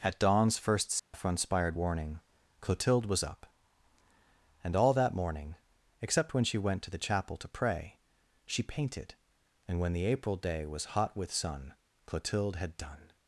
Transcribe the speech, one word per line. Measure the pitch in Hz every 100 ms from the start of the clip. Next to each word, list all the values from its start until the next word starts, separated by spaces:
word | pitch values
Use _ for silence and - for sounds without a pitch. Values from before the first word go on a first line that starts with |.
At | 98 -
dawn's | 98 104 110 -
first | - 104 -
saffron | - _ - 95 87
spired | - 92 85
warning | 82 87 82 76 78 _ _ _ _
Clotilde | - 90 - 123 110
was | 95
up. | 73 - - _ _ _ _ _ _ _ _ _ _ _
And | 87 92
all | 123
that | 135 127
morning, | - 87 78 73 82 _ _ _ _
Except | 110 - 160
when | 131
she | 120 110
went | 98 92
to | -
the | 85
chapel | - 98 - 82
to | -
pray, | - 120 82 80 _ _ _ _ _ -
She | -
painted, | - - 139 - - - _ _ _ _ -
and | 87
when | 87
the | 87 95
April | 131 107 95
day | 90 80 76
Was | 76 - 104
hot | 107 101
with | 90
sun, | - 87 71 67 - _ _ -
Clotilde | 80 - 104 101 87
had | 87 -
done. | 69 71 - _